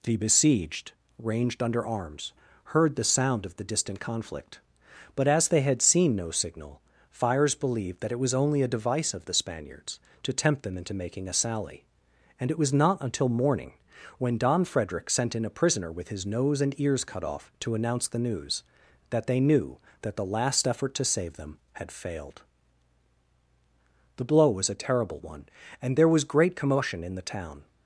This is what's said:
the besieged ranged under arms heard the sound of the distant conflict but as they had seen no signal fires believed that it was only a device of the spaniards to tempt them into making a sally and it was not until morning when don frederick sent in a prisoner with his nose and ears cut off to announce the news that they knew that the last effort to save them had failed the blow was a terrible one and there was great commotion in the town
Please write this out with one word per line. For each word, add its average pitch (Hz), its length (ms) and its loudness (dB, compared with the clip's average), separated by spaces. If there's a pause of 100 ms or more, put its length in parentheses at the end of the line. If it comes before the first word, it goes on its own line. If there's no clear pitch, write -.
the 113 140 0
besieged 107 760 2 (260)
ranged 117 420 -2
under 117 240 0
arms 90 480 -6 (400)
heard 156 220 4
the 117 80 -2
sound 127 420 2
of 90 120 -12
the - 60 -8
distant 104 360 -4
conflict - 600 -8 (560)
but 135 120 2
as 156 220 4
they 160 120 4
had 131 200 2
seen 165 340 4
no 87 160 -4
signal 73 500 -6 (300)
fires 135 420 2
believed 110 460 -4
that 117 120 -4
it 120 80 -4
was 127 140 0
only 143 300 2
a 127 40 2
device 120 460 -2
of 92 120 -10
the 92 80 -6
spaniards - 680 -6 (240)
to 131 100 -2
tempt 147 300 0
them 95 120 -4
into 90 200 -8
making 92 320 -6
a 90 60 -6
sally 110 520 -4 (540)
and - 100 -2
it 160 80 -2
was 143 160 2
not 156 260 4
until 131 300 0
morning 120 440 2 (440)
when 120 220 0
don 151 260 4
frederick 98 460 -2
sent 120 240 0
in 113 100 -2
a 110 60 -6
prisoner 101 400 0
with 87 160 -8
his 95 180 -6
nose 135 360 0
and 139 200 2
ears 139 220 2
cut - 200 -6
off 73 360 -8
to 117 160 -2
announce 117 320 0
the - 100 -4
news 104 460 -4 (480)
that 117 160 -2
they 127 120 2
knew 131 380 4 (240)
that 107 140 -6
the 104 100 -2
last 113 420 0
effort 131 280 -2
to 135 100 -2
save 87 280 -2
them 76 260 -14 (140)
had - 180 -10
failed 78 500 -10 (1700)
the 127 100 -4
blow 151 240 6
was 98 200 0
a 104 60 -2
terrible 113 440 -2
one 78 260 -12 (340)
and 127 160 -2
there 160 140 8
was 160 140 4
great 165 320 2
commotion 135 480 -2
in 90 100 -6
the 92 80 -6
town 76 440 -10 (200)